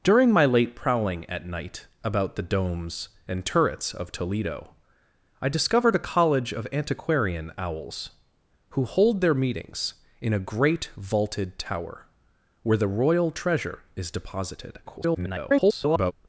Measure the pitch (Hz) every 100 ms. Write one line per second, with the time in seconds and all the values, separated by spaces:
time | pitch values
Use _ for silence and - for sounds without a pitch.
0 | - 226 254 202 143 123 120 - 139 120
1 | 101 87 - 87 87 87 78 - - _
2 | 110 101 95 - 90 98 92 87 85 -
3 | - _ - 92 90 170 131 69 - 92
4 | 90 - 90 104 90 73 - - _ _
5 | _ _ _ _ 139 151 - 233 240 196
6 | - 175 170 139 120 - 110 147 147 139
7 | - 151 101 82 80 - 90 80 67 -
8 | - _ _ _ _ _ _ - 123 -
9 | 220 202 175 135 131 - - - - -
10 | _ _ 113 104 95 107 147 165 - -
11 | 98 107 107 - 95 - - 90 85 -
12 | - _ _ _ _ _ 117 110 101 101
13 | 135 175 165 - 180 160 - - _ -
14 | 87 90 - 95 95 - - - - -
15 | 165 165 180 131 - 185 196 - 147 165
16 | 92 -